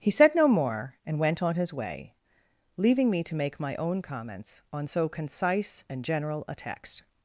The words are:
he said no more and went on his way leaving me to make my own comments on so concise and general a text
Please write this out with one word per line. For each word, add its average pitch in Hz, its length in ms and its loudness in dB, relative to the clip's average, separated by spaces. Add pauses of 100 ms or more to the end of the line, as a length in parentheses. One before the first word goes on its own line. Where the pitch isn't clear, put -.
he - 80 2
said 302 240 8
no 320 140 6
more 131 480 2 (100)
and 156 140 -2
went 156 240 2
on 170 100 2
his 175 180 -2
way 92 440 -8 (600)
leaving 247 360 4
me 170 120 0
to - 120 -6
make 143 240 -2
my 143 160 -4
own 180 260 -4
comments 113 640 -10 (100)
on 147 140 -6
so 160 240 0
concise 180 800 -2
and 131 160 -8
general 151 460 -4
a 139 60 -8
text - 500 -10 (180)